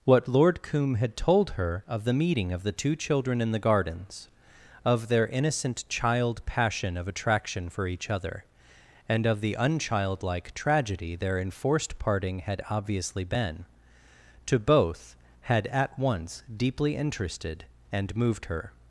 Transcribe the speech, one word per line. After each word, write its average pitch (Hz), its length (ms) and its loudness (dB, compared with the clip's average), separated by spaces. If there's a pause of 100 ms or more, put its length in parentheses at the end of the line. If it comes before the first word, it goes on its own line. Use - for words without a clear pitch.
What 127 240 6
Lord 151 360 4
Coombe 143 320 0
had 110 200 0
told 190 360 4
her 87 360 -2
of 110 180 -6
the 120 80 2
meeting 135 380 0
of 90 120 -4
the 104 80 0
two 143 240 -2
children 131 440 0
in 113 120 0
the 110 80 0
Gardens, 95 720 0 (540)
of 113 260 2
their 113 180 4
innocent 131 640 -2
child 120 580 0
passion 104 500 0
of 87 100 -4
attraction 98 640 -2
for 95 180 -4
each 90 220 -6
other, 92 340 -4 (640)
and 113 200 2
of 107 140 2
the 104 180 0
unchildlike 98 960 -2
tragedy 104 600 0
their 92 240 -2
enforced 131 600 -2
parting 95 400 -2
had 98 280 -6
obviously 101 560 -4
been 90 420 -4 (840)
to 131 100 4
both 107 580 2 (260)
had 110 260 2
at 135 320 -2
once 104 440 -2 (120)
deeply 131 400 0
interested 90 680 -4 (260)
and 98 240 -2
moved 117 300 0
her. 82 280 -6 (160)